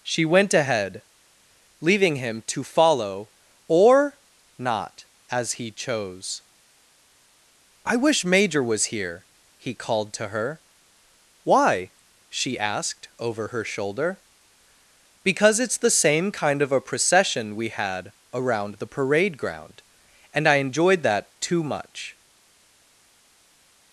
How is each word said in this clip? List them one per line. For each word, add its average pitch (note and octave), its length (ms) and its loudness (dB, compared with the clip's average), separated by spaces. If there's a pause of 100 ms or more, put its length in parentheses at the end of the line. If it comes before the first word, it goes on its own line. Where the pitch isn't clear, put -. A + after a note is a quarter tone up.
She - 220 0
went F#3+ 280 4
ahead, A2 500 0 (760)
leaving F#3 360 2
him A2+ 320 -6
to C#3 160 -6
follow A2+ 680 0 (360)
or B3+ 520 4 (380)
not A#2 480 -6 (240)
as B2 240 -4
he A#2 180 -10
chose. G2+ 720 -8 (1400)
"I G#3 120 2
wish B3+ 280 0
Major F3+ 380 2
was A2 220 0
here," F#2 420 -8 (300)
he A#2+ 180 -10
called G#2+ 400 -4
to G#2+ 140 -10
her. A2+ 340 -6 (800)
"Why?" D#3+ 480 2 (380)
she - 300 -4
asked, G#2+ 500 -6 (100)
over A2 300 -6
her A#2 140 -6
shoulder. A2+ 580 -6 (1000)
"Because G#3 360 4
it's B3 180 -2
the A#3 140 2
same E3 400 2
kind C#3+ 300 0
of C3+ 100 0
a C3 100 2
procession B2+ 760 0
we A2 140 -4
had F#2+ 420 -6 (220)
around A2 420 -2
the A#2+ 120 -10
parade D3 500 0
ground, D#2+ 460 -8 (500)
and D3+ 140 2
I D3 80 6
enjoyed D3 480 2
that G#2 380 -2
too E3+ 220 -2
much." - 540 -10 (1800)